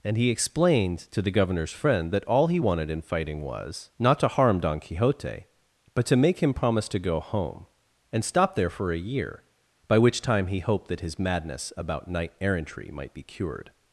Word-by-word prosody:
And 105 +1 -2
he 120 +1 +4
explained 115 - +2
to - - -1
the 100 - -1
Governor's 90 -5 +1
friend 85 0 +1
that 100 -1 -1
all 140 +7 +4
he 175 +1 +2
wanted 85 - 0
in 80 0 -4
fighting 80 -2 -5
was, 70 -4 -9
not 130 +5 +5
to - - +5
harm 120 -10 +4
Don 75 -3 -1
Quixote, 80 - -2 0.5
but 120 - +1
to 140 - +5
make 160 +8 +4
him 150 -5 +3
promise 115 -4 0
to 105 - -2
go 85 -3 -1
home, - - -5 0.5
and 110 0 0
stop 180 - +3
there 90 - +1
for 90 0 -4
a 85 - -3
year, 125 +10 -5 0.4
by 110 - +6
which 120 +1 +5
time 105 -7 +1
he 95 0 -3
hoped - - -1
that - - -5
his 80 +1 -8
madness 90 -5 -3
about - - -6
knight 85 -1 -5
errantry 95 -5 -3
might - - -11
be - - -15
cured. - - -8
100 Hz, 200 wpm, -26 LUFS, 85-120 Hz, 0.5 s, by